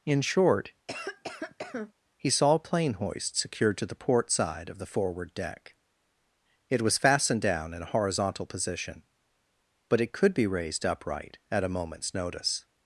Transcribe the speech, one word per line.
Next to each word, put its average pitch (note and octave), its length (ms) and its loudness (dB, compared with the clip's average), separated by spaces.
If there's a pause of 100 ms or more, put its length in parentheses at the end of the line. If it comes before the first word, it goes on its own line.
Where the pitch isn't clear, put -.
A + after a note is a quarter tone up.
In C#3+ 160 4
short, C#3+ 500 4 (1400)
he - 140 -2
saw D3 260 6
a D#3+ 40 2
plane D#3+ 360 0
hoist - 420 -4
secured - 420 0
to A2+ 60 -2
the F#2 100 -10
port - 360 2
side E2 380 -2
of - 100 -12
the F#2+ 60 -8
forward F2+ 480 -4
deck. - 420 -8 (960)
It B2 120 2
was A2 160 2
fastened C#3 440 4
down E2 320 0
in E2+ 80 -8
a E2+ 60 -8
horizontal G2 580 0
position, F2 580 -8 (880)
but A2+ 120 4
it A#2 120 -2
could F#3+ 220 2
be A2+ 120 2
raised E2+ 380 -2
upright - 540 -4 (120)
at G#2 120 2
a F#2 60 0
moment's E2+ 440 -6
notice. - 540 -4 (180)